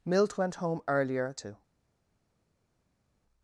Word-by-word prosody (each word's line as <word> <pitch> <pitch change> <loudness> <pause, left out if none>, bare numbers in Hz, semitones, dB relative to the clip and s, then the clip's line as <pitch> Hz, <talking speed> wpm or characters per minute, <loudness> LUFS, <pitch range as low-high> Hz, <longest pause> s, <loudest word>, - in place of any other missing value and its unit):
Milt 195 +4 +3
went 185 -2 -1
home 165 -3 -3
earlier 130 -1 +1
to. 105 -4 -11
160 Hz, 85 wpm, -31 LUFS, 130-185 Hz, -, Milt